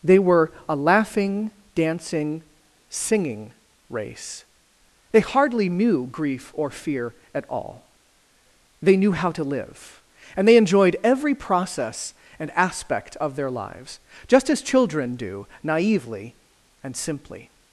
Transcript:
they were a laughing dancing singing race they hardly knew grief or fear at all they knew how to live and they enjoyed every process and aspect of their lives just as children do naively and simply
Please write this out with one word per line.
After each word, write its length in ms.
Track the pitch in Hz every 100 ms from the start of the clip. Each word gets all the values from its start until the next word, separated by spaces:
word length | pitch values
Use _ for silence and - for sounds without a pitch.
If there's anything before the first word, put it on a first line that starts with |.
they 160 | 156 190
were 320 | 180 175 156 - -
a 80 |
laughing 760 | 147 151 202 214 214 196 202 214 _ _
dancing 680 | - 160 165 - 160 151 160 - _ _ _ _
singing 640 | - - 220 160 107 110 _ _ _ _
race 560 | 120 104 117 - - _ _ _ _ _ _ _
they 80 | 220
hardly 500 | - 269 285 233 190
knew 380 | 175 233 160 123
grief 460 | - 151 127 -
or 160 | - 143
fear 440 | - - 135 120 - _
at 100 | 143 -
all 380 | 127 - 113 _ _ _ _ _ _ _ _ _ _
they 140 | 156
knew 160 | 190 202
how 200 | 160 175
to 100 | 165
live 580 | 139 135 - - - - _ _ - -
and 100 | 202
they 100 | 233
enjoyed 400 | 196 196 185 185
every 320 | 233 262 294
process 800 | 277 - 180 185 - 113 - - _ _ -
and 120 | 156
aspect 680 | - 180 - - 110 - -
of 180 | 147
their 160 | 135 135
lives 480 | 123 98 85 131 - _ - -
just 220 | 262 254
as 120 | 294
children 540 | - 262 233 151 123
do 320 | 123 104 98 - -
naively 760 | 151 156 202 202 120 104 113 _ _ _ _ _
and 120 | 135
simply 560 | 127 - 143 - 92 117 _ _